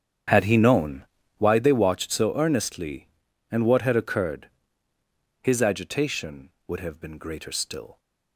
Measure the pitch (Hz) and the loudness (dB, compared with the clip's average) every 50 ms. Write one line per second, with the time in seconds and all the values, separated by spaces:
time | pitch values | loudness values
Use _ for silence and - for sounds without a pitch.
0 | _ _ _ _ _ - 113 104 95 101 117 113 107 120 127 98 78 73 67 67 | _ _ _ _ _ 4 4 4 6 4 4 6 6 6 4 4 0 -4 -8 -12
1 | - _ _ _ _ _ _ _ 104 104 110 113 117 143 139 117 104 92 92 - | -16 _ _ _ _ _ _ _ 2 2 2 4 4 2 4 4 2 2 2 -2
2 | - - - - 113 104 - 139 156 165 151 110 - - - - 87 76 69 - | -6 -8 -2 -2 -2 -2 0 -2 -2 0 0 -2 -2 -6 -8 -8 -10 -8 -10 -12
3 | _ _ _ _ _ _ _ _ _ _ - 117 113 113 123 127 113 131 120 113 | _ _ _ _ _ _ _ _ _ _ -4 0 2 2 2 2 2 2 0 0
4 | 107 - - 113 92 80 73 69 - _ _ _ _ _ _ _ _ _ _ _ | -2 -2 -4 -2 -2 -4 -6 -10 -14 _ _ _ _ _ _ _ _ _ _ _
5 | _ _ _ _ _ _ _ _ _ 131 131 117 120 104 98 - 90 _ - 143 | _ _ _ _ _ _ _ _ _ 0 2 2 2 0 0 -2 -8 _ -4 -4
6 | 147 143 - - - 78 71 69 67 67 _ _ _ - 87 85 90 85 76 - | -4 -4 -4 -8 -8 -10 -12 -14 -20 -20 _ _ _ -8 -8 -6 -6 -10 -10 -10
7 | - 82 78 73 80 80 78 73 - 71 - - - _ - 69 55 53 - _ | -14 -14 -14 -12 -10 -10 -10 -10 -10 -10 -8 -8 -8 _ -10 -14 -12 -16 -20 _
8 | _ _ _ _ _ _ _ | _ _ _ _ _ _ _